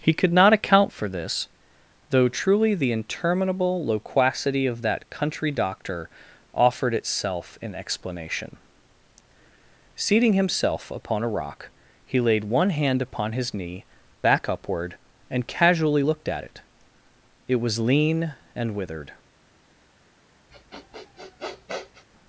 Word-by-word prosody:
He 160 0 +4
could 175 +2 +2
not 185 +3 +9
account 200 -2 +6
for 105 - -5
this, 90 -4 -4 0.6
though 130 -1 +5
truly 205 - +2
the 140 -11 0
interminable 180 - -1
loquacity 130 +5 +1
of 120 -2 -3
that 110 - -3
country 150 +1 -3
doctor 95 - -4 0.5
offered 125 0 +3
itself 90 -5 -3
in - - -9
explanation. 85 -3 -6 1.4
Seating 225 +1 +4
himself 190 -2 0
upon 110 -2 -4
a 120 - -1
rock, 75 -9 -7 0.3
he 130 - -1
laid 110 -3 +2
one 130 - +2
hand 140 -5 +1
upon 110 -4 -4
his 125 0 -3
knee, 90 -2 -8 0.4
back - - +3
upward, 85 +1 -5 0.3
and 125 -2 -3
casually 160 -4 +4
looked 155 +2 -1
at - - -5
it. - - -17 0.9
It 125 -1 +2
was 115 -1 -1
lean 150 +6 +2 0.2
and 115 -3 -4
withered. 80 -7 -8
130 Hz, 115 wpm, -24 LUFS, 110-165 Hz, 1.4 s, not